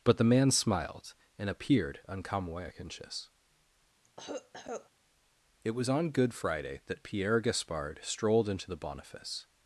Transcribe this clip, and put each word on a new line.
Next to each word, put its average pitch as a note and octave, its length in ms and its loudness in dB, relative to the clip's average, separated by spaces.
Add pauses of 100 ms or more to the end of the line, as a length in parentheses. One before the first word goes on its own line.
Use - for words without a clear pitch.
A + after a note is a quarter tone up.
But A#2+ 140 6
the A#2+ 60 4
man B2+ 280 8
smiled - 600 0 (240)
and G2+ 120 -4
appeared F#2 580 0
uncommonly F2+ 680 -4
conscious. - 540 -12 (2250)
It A2+ 60 0
was A#2+ 180 -2
on D3+ 220 0
Good B2+ 240 2
Friday D2 520 -4
that - 160 -8
Pierre G#2 380 0
Gaspard D#2+ 600 -4
strolled A2 460 2
into G2 200 -4
the F2+ 80 -6
Boniface. - 720 -10 (180)